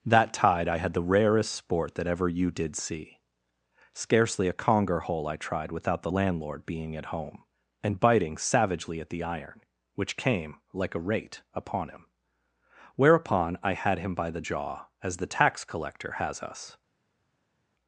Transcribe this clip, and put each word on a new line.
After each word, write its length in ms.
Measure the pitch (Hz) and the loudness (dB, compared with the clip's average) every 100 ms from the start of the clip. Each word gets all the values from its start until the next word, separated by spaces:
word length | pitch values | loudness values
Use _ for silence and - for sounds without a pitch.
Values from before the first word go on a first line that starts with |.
That 280 | - 113 110 | 6 4 4
tide 340 | - 101 87 85 | 4 4 4 0
I 100 | 85 | 0
had 160 | 90 | 0
the 100 | 85 | -2
rarest 500 | 87 98 107 110 104 | 4 4 6 4 0
sport 400 | - _ 87 76 | -6 _ -2 -2
that 140 | - 85 | -4 -2
ever 200 | 87 90 | 0 0
you 220 | 85 90 | 2 0
did 260 | 85 80 | 0 -6
see. 440 | 73 - 80 - _ _ _ _ _ _ _ _ | -6 -8 -8 -10 _ _ _ _ _ _ _ _
Scarcely 540 | - - 117 113 - 90 | -16 4 4 4 2 0
a 60 | |
conger 480 | - - 107 98 85 | 2 4 4 4 0
hole 260 | - 82 76 | -2 -4 -4
I 100 | 78 | -6
tried 360 | - 82 78 | -6 -6 -4
without 300 | 82 - 85 | -4 -2 -2
the 80 | 82 | 0
landlord 580 | 92 98 85 76 73 - | 0 0 0 -6 -10 -8
being 280 | 82 80 | -8 -6
at 120 | 78 76 | -8 -8
home, 360 | 82 76 - _ _ _ _ | -8 -8 -14 _ _ _ _
and 180 | 104 98 | -6 4
biting 380 | 117 117 80 78 | 4 4 2 -4
savagely 600 | - 127 107 85 - 82 | 0 2 2 -2 -6 -10
at 100 | 76 | -8
the 140 | 85 | -6
iron, 360 | 85 82 73 - _ _ _ - | -6 -6 -10 -18 _ _ _ -6
which 200 | 98 - | -6 -2
came 440 | 139 101 78 - _ | -2 -2 -4 -14 _
(like 220 | 92 92 | -6 -4
a 60 | 85 | -4
rate) 420 | 85 107 - - _ | -2 -4 -4 -18 _
upon 360 | - - 98 73 | -12 -6 -6 -6
him; 180 | - _ _ _ _ _ _ _ - - | -12 _ _ _ _ _ _ _ -20 -16
whereupon 640 | - 139 165 - 98 85 87 | 4 6 6 4 2 2 0
I 100 | 101 | -2
had 240 | 92 104 90 | 0 0 0
him 160 | 98 | -2
by 160 | 87 85 | -4 -4
the 120 | 82 | -6
jaw, 480 | 80 80 71 71 - _ | -6 -6 -6 -10 -14 _
as 140 | 95 87 | -8 -6
the 100 | - | -6
tax 380 | - 147 - | 4 2 2
collector 520 | - 85 73 - - - | -10 -6 -6 -8 -10 -4
has 240 | 80 71 | -6 -6
us. 340 | - - - - _ _ _ _ _ _ _ _ _ _ | -12 -12 -18 -20 _ _ _ _ _ _ _ _ _ _